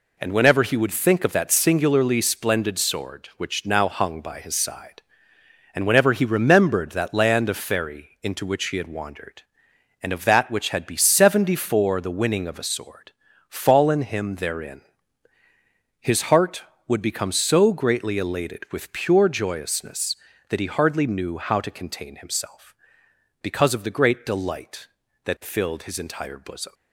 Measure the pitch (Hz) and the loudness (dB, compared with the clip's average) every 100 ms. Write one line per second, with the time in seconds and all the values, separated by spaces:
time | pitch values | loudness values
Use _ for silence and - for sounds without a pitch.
0 | _ _ 92 104 131 135 120 123 110 - | _ _ -2 4 4 4 2 0 -2 0
1 | - 185 - 92 85 - - 165 147 139 | 2 2 2 -2 0 2 2 2 2 2
2 | 127 120 - - 113 110 107 92 - 85 | 2 0 0 -2 0 0 0 -4 -4 -4
3 | 65 71 - _ 87 - 98 104 98 - | -10 -16 -20 _ -8 -6 0 2 2 0
4 | 92 80 80 78 82 - - - - - | -2 -2 -10 -12 -8 -4 -4 -8 -18 -20
5 | _ _ _ _ _ _ _ 98 98 120 | _ _ _ _ _ _ _ -4 4 4
6 | 135 120 123 107 117 185 185 101 78 90 | 4 2 0 2 6 6 6 0 -2 -4
7 | 87 107 110 117 110 98 - 92 78 73 | -2 2 2 2 0 -4 -2 -4 -4 -12
8 | - _ 104 92 95 95 - 92 85 78 | -20 _ -6 -6 -6 -6 -4 -6 -6 -10
9 | 73 73 - - _ _ _ _ _ _ | -12 -14 -20 -20 _ _ _ _ _ _
10 | 92 90 - 110 - 107 - 92 82 85 | -6 -2 4 4 4 -4 -2 -6 -6 0
11 | - - 196 107 92 92 - 110 98 92 | 2 6 6 4 0 -2 2 2 4 0
12 | 90 90 117 104 87 80 - - - - | -4 -2 -2 -2 -4 -8 -8 -8 -10 -20
13 | - _ _ _ _ - - 135 151 151 | -20 _ _ _ _ 0 4 6 6 0
14 | 123 107 104 95 90 82 76 67 _ _ | -2 -4 -4 -4 -6 -6 -10 -14 _ _
15 | _ _ _ _ _ _ _ _ _ _ | _ _ _ _ _ _ _ _ _ _
16 | - 113 - 156 180 - - _ - 117 | -2 -2 4 4 4 -4 -18 _ -4 -2
17 | 107 - 95 - - 160 208 175 127 120 | -2 -4 -4 -2 2 4 4 2 0 0
18 | 107 101 92 90 82 - - 87 - - | -2 -2 -2 -4 -8 -12 -12 -12 -10 -8
19 | - 180 202 113 98 85 71 - - - | 2 4 2 0 -6 -6 -6 -8 -8 -8
20 | - - _ _ _ 104 95 - 156 151 | -8 -8 _ _ _ -4 -4 0 0 0
21 | 143 95 90 82 - 104 139 - 90 - | -2 -2 -4 -6 -2 -2 -2 -10 -12 -12
22 | 71 69 - - - - - _ _ _ | -14 -16 -8 -8 -8 -18 -20 _ _ _
23 | _ _ _ _ - - 143 117 107 104 | _ _ _ _ -10 0 0 2 -6 2
24 | 127 120 - 98 92 76 - - - _ | 2 2 -4 -4 -4 -6 -12 -20 -20 _
25 | _ _ - 90 - - 90 80 - 92 | _ _ -8 -8 -6 -4 -4 -6 -10 -10
26 | 82 - 71 69 - 65 - _ _ | -10 -10 -12 -12 -16 -16 -16 _ _